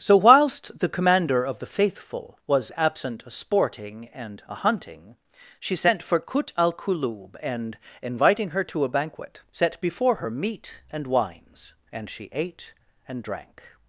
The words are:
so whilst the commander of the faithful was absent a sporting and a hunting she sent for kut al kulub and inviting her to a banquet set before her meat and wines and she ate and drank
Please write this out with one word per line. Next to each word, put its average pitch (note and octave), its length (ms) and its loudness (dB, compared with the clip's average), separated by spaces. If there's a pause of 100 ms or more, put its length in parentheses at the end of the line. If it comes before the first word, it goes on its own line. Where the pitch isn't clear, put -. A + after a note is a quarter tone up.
so G3+ 160 6
whilst B3+ 600 6
the - 100 0
commander F3+ 560 2
of C3 140 -6
the - 80 -8
faithful - 800 -4
was C#3 280 2
absent C#3+ 520 -2
a - 20 -18
sporting A2+ 840 -2
and A2 380 -12
a G#2 60 -8
hunting G2+ 600 -4 (440)
she - 160 -4
sent F3+ 260 4
for - 180 0
kut - 380 -4
al E3+ 160 2
kulub A#2+ 640 -4
and A#2 380 -6 (240)
inviting D3 480 2
her F3+ 140 -2
to D#3+ 200 -2
a C3 60 0
banquet - 600 -6
set - 280 0
before A3 360 0
her A#2 160 -6
meat F3 500 -6 (100)
and D3+ 140 -8
wines A2+ 680 -2 (160)
and A2 180 -10
she - 220 -10
ate - 420 -8 (360)
and B2+ 120 -6
drank - 400 -10 (260)